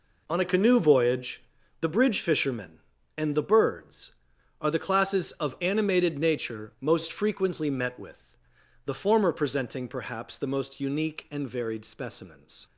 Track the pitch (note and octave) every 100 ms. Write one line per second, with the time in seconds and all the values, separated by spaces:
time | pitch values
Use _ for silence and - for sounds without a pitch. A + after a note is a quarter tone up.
0 | _ _ - F3 F#3 F#3 A3 B3 D3+ C3+
1 | A#2+ B2+ B2+ - - _ _ _ E3 F3
2 | B3 G3+ - C#3+ C#3+ A#2+ F2+ D#2+ _ _
3 | _ - D#3 D3 C#3+ A3 D#3+ E2+ - -
4 | - _ _ _ _ _ D3+ D#3+ - G3
5 | F#3+ G3 D#3+ - D3+ - F3 G#3 G3+ F#3
6 | F3 C#3+ D#3+ D3 - A2 G#2+ _ C#3 E3
7 | D#3 - G#3+ - F#3 D#3+ D3+ C3+ B2+ B2
8 | F#2 - - _ _ _ _ _ - C3
9 | G3+ A3 F#3+ - C#3+ C#3 A#2+ C3+ B2 C3
10 | A2+ A#2 A#2+ - C3+ C#3 C3 - C#3 D3
11 | D#3 D3+ - D3 C3+ B2 A2+ A2 G#2+ -
12 | B2 - F#2 D#2+ - - -